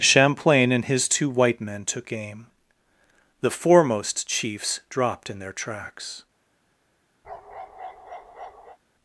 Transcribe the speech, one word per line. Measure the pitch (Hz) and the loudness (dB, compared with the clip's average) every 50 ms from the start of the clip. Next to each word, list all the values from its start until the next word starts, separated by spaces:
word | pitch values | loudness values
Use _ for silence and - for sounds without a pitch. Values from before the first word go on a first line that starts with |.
Champlain | - - - 135 135 139 139 - - 165 147 131 123 123 | 4 6 6 6 6 6 2 2 4 4 6 6 6 4
and | 127 123 110 | 2 0 0
his | - 139 127 - | -2 -2 -2 0
two | - - - 156 143 | 0 0 0 -2 -2
white | 123 123 123 120 117 - | 2 2 2 2 2 -2
men | 110 104 104 104 101 | -8 -10 -10 -10 -8
took | - - 127 120 - | -8 -8 -8 -10 -10
aim. | 120 110 107 104 104 107 117 117 _ _ _ _ _ _ _ _ _ _ _ _ _ _ _ _ _ _ | -10 -10 -10 -12 -14 -18 -20 _ _ _ _ _ _ _ _ _ _ _ _ _ _ _ _ _ _ _
The | - 120 | -2 -2
foremost | - - - 165 175 175 160 131 113 104 104 - - - - | -2 0 4 6 8 8 8 6 0 -2 -4 -6 -8 -8 -6
chiefs | - - - - 113 104 101 - - - - _ _ | -6 -6 -4 -4 -6 -8 -6 -6 -8 -8 -8 _ _
dropped | - 135 127 117 95 - _ - | -2 -2 -2 -2 -2 -6 _ -14
in | 104 98 | -12 -12
their | 95 95 | -12 -12
tracks. | 95 - - 120 110 101 98 - _ - - - - - - _ _ _ _ _ _ _ _ _ _ _ _ _ _ _ _ _ _ _ _ - - - - - - - - - - - - - - - - - - - - - - - - - - - - - - _ _ _ _ _ | -12 -10 -10 -10 -10 -12 -12 -16 _ -16 -16 -16 -16 -18 -20 _ _ _ _ _ _ _ _ _ _ _ _ _ _ _ _ _ _ _ _ -20 -20 -20 -20 -20 -18 -18 -18 -18 -18 -16 -16 -16 -16 -18 -20 -20 -20 -20 -20 -20 -20 -18 -18 -18 -20 -20 -20 -20 -20 _ _ _ _ _